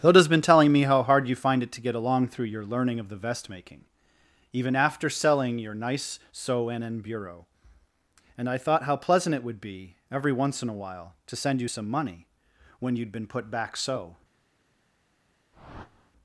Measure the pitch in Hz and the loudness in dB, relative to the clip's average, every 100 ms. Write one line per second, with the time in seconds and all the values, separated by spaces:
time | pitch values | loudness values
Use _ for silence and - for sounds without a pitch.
0 | 160 185 156 160 151 160 147 143 139 135 | 10 8 8 2 8 8 8 6 6 4
1 | 127 139 127 127 135 127 120 - 120 117 | 6 4 4 -2 0 0 -2 -6 -4 -4
2 | 117 127 123 - 117 107 101 120 127 117 | 0 0 0 -2 -6 -6 -6 -4 -2 -4
3 | 98 101 113 120 - 92 - 71 _ _ | -10 -10 -8 -8 -10 -18 -18 -20 _ _
4 | _ _ _ _ _ 127 127 131 147 - | _ _ _ _ _ -4 0 2 2 2
5 | 151 - 151 143 123 120 107 107 120 139 | -6 0 2 2 0 -4 -8 -8 -6 -6
6 | - - _ - - 123 117 117 117 113 | -6 -14 _ -12 -4 -2 -2 -6 -8 -8
7 | 104 113 95 87 _ _ _ _ _ _ | -8 -10 -10 -16 _ _ _ _ _ _
8 | _ _ _ - 123 127 - 156 139 139 | _ _ _ -8 -4 -2 2 0 2 -2
9 | - 180 180 143 120 107 104 95 92 _ | 4 2 4 -4 -6 -10 -14 -14 -18 _
10 | _ 135 143 127 139 139 120 104 95 92 | _ -4 -2 0 0 -2 -6 -6 -10 -12
11 | 87 _ - - 143 131 120 - 107 139 | -16 _ -14 -6 -2 -2 -4 -6 -6 -4
12 | 135 85 _ _ _ _ _ _ 127 120 | -6 -10 _ _ _ _ _ _ -4 -4
13 | 113 113 107 123 107 117 110 - - 127 | -6 -10 -8 -8 -6 -8 -6 -6 -6 -6
14 | 85 85 _ _ _ _ _ _ _ _ | -8 -18 _ _ _ _ _ _ _ _
15 | _ _ _ _ _ _ - - - _ | _ _ _ _ _ _ -18 -16 -18 _
16 | _ _ | _ _